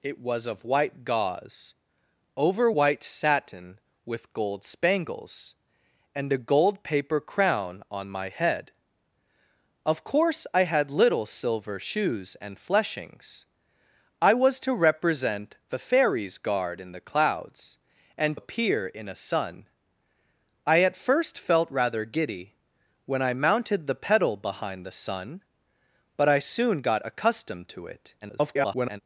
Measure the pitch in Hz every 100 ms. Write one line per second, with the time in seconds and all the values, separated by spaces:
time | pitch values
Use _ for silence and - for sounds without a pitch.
0 | 139 143 120 120 117 101 113 139 151 -
1 | 123 117 98 90 - - - _ _ _
2 | _ _ _ - 156 190 240 180 143 147
3 | - - 151 143 - 92 90 95 _ _
4 | - 117 _ - 104 101 - - 170 196
5 | 143 - - - - _ _ _ _ _
6 | _ 143 139 135 117 139 185 196 - 147
7 | 135 151 - - 190 120 92 95 - 101
8 | 98 98 95 - 165 98 - _ _ _
9 | _ _ _ _ _ _ _ _ 156 156
10 | - 294 330 - - 180 180 156 139 143
11 | 240 147 107 - 123 113 104 98 - 214
12 | 196 110 92 - 104 95 - 196 208 -
13 | 82 - - - - _ _ _ _ _
14 | _ _ 175 247 262 254 - 233 165 156
15 | 170 147 123 104 104 - _ 127 - 254
16 | 247 131 98 - 113 101 87 87 92 90
17 | - 151 151 87 - - - - _ _
18 | _ - 151 151 - - 226 127 95 110
19 | 104 95 - 165 101 95 101 _ _ _
20 | _ _ _ _ _ _ - 165 185 185
21 | - 294 320 - - 165 165 135 123 113
22 | 110 147 147 95 92 _ _ _ _ _
23 | - 135 131 123 151 220 - 202 143 131
24 | - 214 156 101 101 - 104 95 90 -
25 | - 95 95 180 _ _ _ _ _ _
26 | _ - 147 143 - - 240 165 120 107
27 | - - 220 233 - 90 87 - 87 -
28 | - _ 104 - 147 214 220 127 120 104